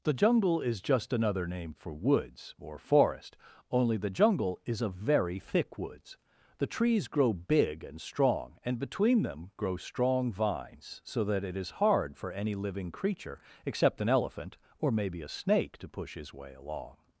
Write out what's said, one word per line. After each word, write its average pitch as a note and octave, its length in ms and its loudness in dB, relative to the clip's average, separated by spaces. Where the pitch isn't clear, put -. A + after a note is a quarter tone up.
The D3+ 100 0
jungle G3 480 4
is A#2+ 200 -2
just C3 320 2
another G#2+ 320 2
name E2+ 300 -6
for - 180 -10
woods, G#2 640 0
or D#2 200 -12
forest, A2 580 2
only B2 280 2
the G2 120 -2
jungle A2+ 560 2
is A#2 160 -4
a A2+ 80 0
very F#2+ 480 0
thick - 400 -2
woods. - 400 -10
The C#3+ 80 0
trees A3+ 420 0
grow C3 260 4
big E2+ 500 2
and D2+ 180 -12
strong, E2 640 0
and B2 140 -2
between G3+ 420 2
them F2 360 -4
grow F#2 200 -2
strong B2+ 560 0
vines F2 680 -4
so - 220 -2
that G2 180 0
it F2+ 120 -4
is - 260 -4
hard G#2 360 2
for F#2+ 140 -6
any G#2 240 -2
living G2 360 -4
creature - 500 -6
except - 380 -2
an G#2+ 80 0
elephant, G2 480 -2
or C#3+ 120 0
maybe G2 300 -2
a D2 80 -10
snake F3+ 480 -2
to - 180 -14
push F2 200 -8
his D2+ 180 -12
way C2+ 220 -14
along. C#2 420 -10